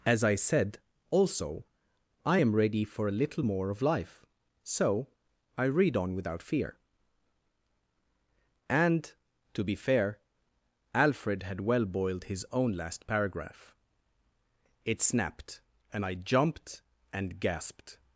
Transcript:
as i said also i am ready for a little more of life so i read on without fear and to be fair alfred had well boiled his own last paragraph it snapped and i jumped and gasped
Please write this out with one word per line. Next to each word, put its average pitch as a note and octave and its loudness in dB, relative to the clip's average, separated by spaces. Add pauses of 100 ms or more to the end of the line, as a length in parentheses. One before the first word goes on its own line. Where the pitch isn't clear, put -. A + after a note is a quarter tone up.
as A#2 4
i G#2 4
said G#2+ 0 (320)
also F3 0 (600)
i F3 4
am B2 4
ready G#2+ 2
for G#2 -4
a G2+ -2
little D3 -2
more G2 0
of G#2 -6
life C3+ -2 (360)
so A#2+ 0 (480)
i B2 0
read C#3+ 2
on F#2 0
without F2 -4
fear A2+ -4 (1900)
and E3 2 (420)
to G#2 -2
be G2 0
fair A2+ 0 (760)
alfred A2+ 2
had F#2+ -8
well A#2 2
boiled F#2 -2
his F#2+ -6
own B2 0
last E2 -8
paragraph G2 -4 (1080)
it A2+ -2
snapped - -2 (300)
and G#2 -4
i F#2 -4
jumped B2+ -2 (300)
and F#2+ -6
gasped - -6 (160)